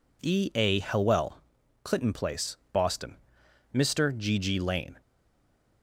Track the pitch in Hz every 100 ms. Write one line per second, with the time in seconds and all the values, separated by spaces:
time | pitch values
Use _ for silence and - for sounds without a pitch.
0 | _ _ - 190 196 113 107 98 - 107
1 | 101 98 71 - _ _ _ _ - 190
2 | 123 - 87 73 - - _ 98 90 -
3 | - - _ _ _ _ _ 123 143 -
4 | 147 123 104 104 95 98 90 92 - -
5 | _ _ _ _ _ _ _ _